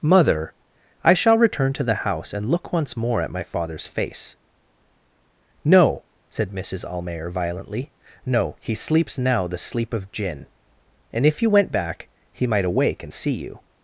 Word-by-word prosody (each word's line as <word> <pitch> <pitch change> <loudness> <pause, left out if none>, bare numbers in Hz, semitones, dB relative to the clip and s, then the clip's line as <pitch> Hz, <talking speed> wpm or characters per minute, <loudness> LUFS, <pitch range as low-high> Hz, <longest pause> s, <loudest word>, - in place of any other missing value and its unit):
Mother, 150 - +4 0.5
I 170 - +8
shall 225 +4 +5
return 145 - +3
to 140 - -3
the 115 -4 0
house - - -3
and 105 +2 -4
look 175 +3 -1
once 150 -8 -1
more 115 0 0
at - - -3
my 90 -1 -5
father's 80 -3 -5
face." - - -5 1.3
"No!" - - +6 0.2
said 105 -3 -3
Missus 95 -1 -4
Almayer, 85 -2 -6
violently. 90 - -5 0.3
"No, 130 -2 0
he 115 - -3
sleeps 155 +6 +3
now 125 -6 +2
the 90 0 -5
sleep 115 +6 -2
of 100 -3 -5
gin; 95 -9 -5 0.7
and 115 - -1
if 150 +6 +3
you 225 - +4
went 205 -1 +5
back 85 -1 -4 0.2
he 125 - -2
might 105 -5 +1
awake 90 - 0
and - - -9
see - - 0
you. - - -9
115 Hz, 170 wpm, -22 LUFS, 90-145 Hz, 1.3 s, I